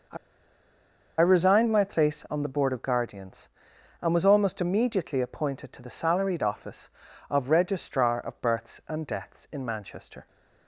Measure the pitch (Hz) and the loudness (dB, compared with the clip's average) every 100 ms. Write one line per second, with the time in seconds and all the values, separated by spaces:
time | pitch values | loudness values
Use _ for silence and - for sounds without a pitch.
0 | _ - _ _ _ _ _ _ _ _ | _ -18 _ _ _ _ _ _ _ _
1 | _ - 175 185 180 202 233 214 196 - | _ 2 4 6 6 4 4 2 2 2
2 | 151 - - 147 139 143 135 127 - 123 | 2 0 -4 -4 -2 0 0 0 0 0
3 | 120 98 95 - - _ _ - - _ | 0 -8 -12 -14 -18 _ _ -20 -20 _
4 | 170 170 190 208 202 - 175 202 240 202 | 0 4 6 4 4 -2 -2 0 0 -2
5 | - 131 127 - 147 135 127 - 120 - | -2 -4 -4 -4 -4 -4 -10 -12 -8 -2
6 | 165 180 196 170 104 104 104 - - _ | 0 0 0 0 -2 -2 -10 -10 -12 _
7 | - - - 143 127 160 180 185 - 135 | -20 -20 -2 -2 2 2 2 -2 -2 2
8 | 120 120 - - 120 113 - - - 156 | 2 0 -6 -2 0 0 -4 -12 -8 -6
9 | 151 101 - - - 143 123 110 98 95 | -4 -6 -8 -14 -10 -8 -6 -6 -8 -14
10 | - - - _ _ _ | -14 -16 -20 _ _ _